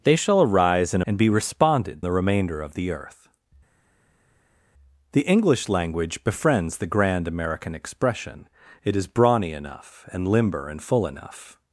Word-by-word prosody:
They 145 +2 +6
shall 195 +3 +3
arise 90 -3 +3
in 95 - +1
And 105 - -2
be 110 +1 +4
responded 110 - +1
the 90 0 -3
remainder 95 -4 0
of 75 -1 -12
the 90 -1 -4
earth. 75 - -12 1.8
The 140 - +1
English 185 - +3
language 85 -4 -3
befriends 80 0 0
the 105 - -6
grand 95 -3 0
American 80 -1 -6
expression - - -5 0.4
it 100 - -1
is 95 -2 -2
brawny 120 -7 +3
enough, 70 -2 -14
and 90 0 -5
limber 100 -8 0
and 75 0 -11
full - - 0
enough. - - -14
95 Hz, 150 wpm, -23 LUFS, 85-110 Hz, 1.8 s, They